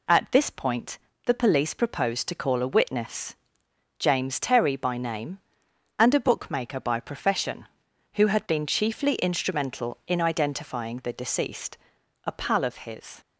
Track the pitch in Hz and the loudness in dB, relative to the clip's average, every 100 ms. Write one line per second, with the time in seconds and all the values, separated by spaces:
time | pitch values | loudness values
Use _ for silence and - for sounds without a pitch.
0 | - 175 - 262 - - 131 120 - - | 4 2 6 2 2 -4 -2 -2 -6 -16
1 | _ _ - 240 233 151 156 - 233 - | _ _ -2 2 4 4 2 -2 -4 0
2 | 123 120 - 175 143 123 131 190 - 127 | -2 -2 -6 -4 0 0 2 2 2 -2
3 | 113 - - - _ _ _ _ _ _ | -6 -10 -12 -16 _ _ _ _ _ _
4 | 151 131 131 - - 254 160 135 127 123 | 2 2 -2 -6 2 4 4 0 -2 -2
5 | 123 107 123 190 _ _ _ _ _ - | -4 -6 -8 -12 _ _ _ _ _ 4
6 | 233 277 262 - - 143 123 135 123 117 | 4 6 2 0 -2 -6 -6 -4 -2 -2
7 | - 139 190 196 - - - _ _ _ | -4 0 0 0 -4 -6 -14 _ _ _
8 | _ - 208 202 - 156 151 - 214 - | _ 2 4 4 0 -2 0 0 -2 0
9 | 285 269 180 175 - 156 139 - 120 - | -2 0 0 -2 -2 -2 -4 -4 -6 -6
10 | - 175 165 165 147 139 151 123 113 123 | -4 0 2 2 0 -2 -6 -6 -4 -4
11 | 123 120 123 - - - - - _ _ | -6 -6 -4 -2 -4 -6 -14 -14 _ _
12 | _ _ - - - 214 131 - - 110 | _ _ -8 -6 -2 0 0 -4 -12 -12
13 | - - _ | -14 -20 _